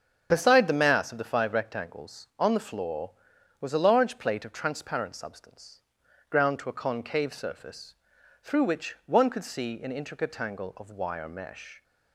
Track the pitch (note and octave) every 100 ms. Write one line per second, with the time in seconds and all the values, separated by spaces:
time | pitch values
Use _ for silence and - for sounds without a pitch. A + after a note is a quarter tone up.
0 | _ _ _ E3 B3 B3+ F3+ D3 D3 B2
1 | - A#2 A2+ A#2+ A2 A2 G#2+ A2 E2+ -
2 | D2 - - - G3 A3 - G#2 F2 D2+
3 | F2+ _ _ _ _ _ C3+ D#3 F#3 A#3+
4 | A#3+ - - G#2+ A2+ - D#3 D3 - C#3
5 | G2 - D#2+ - - _ - - _ _
6 | _ _ _ D3+ C#3+ C#3 C3 - C#3 A#2
7 | A#2 D#3 C#3+ - G2+ - - - - _
8 | _ _ _ _ - D4 A#3+ D#3 - -
9 | - F#3+ B3+ A#3+ - - A#2+ A2+ C3 B2+
10 | D3 - D#3+ - A2+ G2 F#2+ - G#2 G2+
11 | F2+ E2+ D#2+ F2 E2+ - - - _ _
12 | _